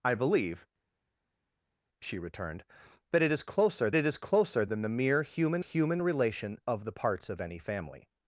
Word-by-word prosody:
"I 125 Hz, -1 st, +3 dB
believe," 90 Hz, -9 st, +1 dB, 1.4 s
she -, -, -5 dB
returned, -, -, -8 dB, 0.5 s
"that 170 Hz, -1 st, +5 dB
it 160 Hz, -1 st, +5 dB
is 155 Hz, -, +1 dB
closer 205 Hz, 0 st, +2 dB
it 155 Hz, -2 st, +5 dB
is 150 Hz, -, +1 dB
closer 200 Hz, -, +2 dB
than 110 Hz, +1 st, -4 dB
the 110 Hz, -, -2 dB
mere 130 Hz, +6 st, +3 dB
human 165 Hz, +4 st, -1 dB
human 170 Hz, 0 st, 0 dB
relation 115 Hz, -, 0 dB
of 115 Hz, -3 st, -2 dB
the 110 Hz, -, -6 dB
parts -, -, -2 dB
of -, -, -7 dB
any 85 Hz, 0 st, -8 dB
family. 90 Hz, -2 st, -8 dB
135 Hz, 165 wpm, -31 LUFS, 110-165 Hz, 1.4 s, that